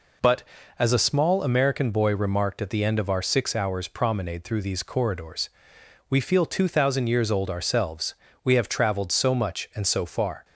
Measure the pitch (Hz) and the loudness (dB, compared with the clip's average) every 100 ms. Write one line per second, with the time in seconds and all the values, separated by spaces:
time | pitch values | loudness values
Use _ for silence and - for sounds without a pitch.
0 | _ _ 123 123 - - - - 120 120 | _ _ 2 2 -4 -20 -20 0 2 4
1 | - 143 160 190 143 123 139 - 131 107 | 2 2 2 2 2 2 2 0 -2 2
2 | 107 101 101 101 101 - 98 107 104 110 | 2 2 0 0 0 -2 -4 0 0 0
3 | 98 95 - 135 - 113 98 92 92 - | 0 -2 0 -2 -2 -4 -2 -4 -8 -2
4 | 117 107 90 85 - 110 98 95 - - | 0 0 -4 -6 -4 -4 -2 -4 -4 -2
5 | 120 87 82 80 - _ - - - - | -2 -4 -8 -8 -10 _ -20 -20 -20 -20
6 | _ 135 - 185 170 - 190 156 139 131 | _ -2 2 0 2 0 0 2 2 0
7 | 120 120 110 98 95 90 - 120 90 80 | 0 0 2 0 -2 -4 -2 0 -2 -4
8 | - - - _ 127 127 110 - 113 101 | -10 -10 -20 _ 2 2 2 0 0 0
9 | 98 - 131 127 101 - - - 98 104 | -2 0 2 2 0 -4 -8 -4 -2 -2
10 | 87 - 101 80 _ | -2 -2 -2 -4 _